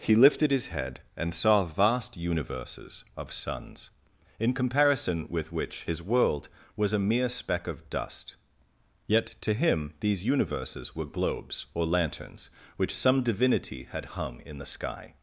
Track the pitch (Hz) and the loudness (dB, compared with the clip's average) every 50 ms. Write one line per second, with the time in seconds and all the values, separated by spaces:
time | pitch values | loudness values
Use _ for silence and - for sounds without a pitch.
0 | - - 110 110 123 147 - - 151 143 139 131 110 - - 73 65 65 64 - | 4 4 6 8 8 8 6 4 0 0 2 0 -2 -2 -4 -6 -6 -6 -8 -12
1 | - _ _ - 82 85 - - - 110 107 101 92 82 76 92 98 110 120 123 | -20 _ _ -4 -4 -2 -2 0 2 4 4 4 2 0 2 2 2 2 2 0
2 | 113 - - 87 85 87 85 80 71 - 67 62 58 - - 58 55 - - - | -4 -8 -8 -4 -2 0 0 0 -2 -4 -6 -8 -6 -8 -10 -12 -10 -10 -10 -10
3 | - - - - 78 - - - - 78 69 60 57 55 53 - - - _ _ | -10 -10 -12 -10 -8 -4 -2 -2 0 -2 -4 -6 -8 -8 -6 -6 -6 -6 _ _
4 | _ _ _ _ _ _ _ _ 117 120 127 - 127 123 123 139 147 143 139 113 | _ _ _ _ _ _ _ _ 0 0 2 2 0 0 2 4 4 4 4 2
5 | - - 85 82 76 - - 82 78 - 85 80 73 - - - - - 82 76 | 0 0 0 -2 -2 -2 -2 -2 -2 0 -2 -2 -2 -2 -6 -8 -4 -4 -4 -4
6 | 82 92 117 127 117 90 76 71 - - - - - - _ - 104 98 104 101 | -2 2 4 4 4 4 2 -2 -6 -12 -20 -20 -20 -14 _ 0 0 2 2 2
7 | 98 101 113 123 127 120 - - - - 90 85 - 90 78 73 - - - 69 | 2 2 2 2 2 0 -2 -4 -2 -2 -2 -2 -2 -6 -8 -8 -8 -6 -4 -4
8 | 57 - - - - - - _ _ _ _ _ _ _ _ _ _ _ _ _ | -4 -4 -6 -8 -8 -8 -14 _ _ _ _ _ _ _ _ _ _ _ _ _
9 | _ - 104 113 110 - - - - 110 104 110 160 170 104 80 76 76 - - | _ 2 2 2 2 -2 -10 -4 -2 -2 0 2 2 2 2 2 0 -6 -6 -2
10 | - 107 104 87 92 113 143 139 107 - 76 65 64 - - 67 62 - - 80 | 0 0 0 2 0 0 2 2 0 0 -2 -4 -4 -6 -8 -8 -8 -8 -6 -6
11 | 78 71 - 90 92 85 67 62 - - - - - - _ 87 82 82 85 90 | -6 -4 -2 0 0 0 0 -4 -6 -8 -8 -8 -8 -6 _ 0 2 2 4 2
12 | 85 76 - - 58 50 50 - - - _ - - - - - 95 90 - - | 2 0 -2 -8 -12 -12 -10 -10 -10 -10 _ -18 -20 -20 -2 -2 -2 0 2 2
13 | - 127 135 135 120 120 104 95 123 127 123 92 - - - 65 64 - - 80 | 4 4 4 4 2 2 2 2 2 2 2 2 0 -4 -8 -10 -10 -6 -6 -6
14 | 71 - - 92 80 69 60 - - 80 76 69 69 - - - - 64 57 52 | -6 -6 -6 -6 -6 -6 -6 -10 -12 -10 -10 -6 -2 -2 -2 -2 -2 -6 -6 -8
15 | 50 - - _ | -12 -18 -18 _